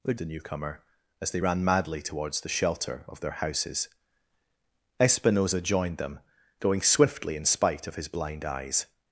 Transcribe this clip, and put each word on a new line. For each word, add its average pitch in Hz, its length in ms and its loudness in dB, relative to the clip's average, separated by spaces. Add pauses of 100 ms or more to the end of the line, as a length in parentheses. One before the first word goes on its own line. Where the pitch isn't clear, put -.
The 127 160 0
The 87 60 -4
newcomer, 76 580 -8 (360)
as 92 120 -4
they 90 80 -2
ran 90 260 2
madly 92 380 2
towards 76 400 -6
the - 80 -10
shelter 82 580 -2
of - 140 -14
their 78 180 -6
houses. - 480 -4 (1120)
Espinosa 98 640 4
joined 90 340 0
them, 71 240 -8 (400)
going 98 220 2
swiftly - 560 4
in 80 80 -6
spite 82 420 2
of 78 80 -10
his 76 140 -6
blind 78 340 -4
eyes. 67 440 -2 (240)